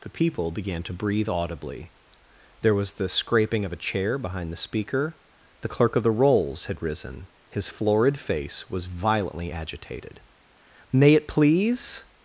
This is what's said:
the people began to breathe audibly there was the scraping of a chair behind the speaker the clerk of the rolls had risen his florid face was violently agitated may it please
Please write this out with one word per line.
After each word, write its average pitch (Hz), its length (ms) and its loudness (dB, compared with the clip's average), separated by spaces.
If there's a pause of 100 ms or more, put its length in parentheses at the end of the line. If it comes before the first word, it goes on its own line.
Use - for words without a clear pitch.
the - 80 -14
people 92 420 0
began 87 320 -6
to - 100 -8
breathe 104 360 0
audibly 80 640 -6 (680)
there 110 140 4
was 101 180 -2
the 95 160 -2
scraping 107 560 0
of 87 80 -6
a 87 80 -10
chair 104 360 -2
behind 90 340 -6
the 82 60 -8
speaker 135 640 -4 (420)
the 113 80 -6
clerk - 260 2
of 123 80 4
the 113 80 4
rolls 110 540 4
had 95 160 -6
risen 76 460 -6 (240)
his - 180 -4
florid 110 540 2
face - 500 -6
was 90 160 -4
violently 90 680 -2
agitated - 720 -10 (680)
may 143 220 8
it 151 140 2
please 180 800 2 (180)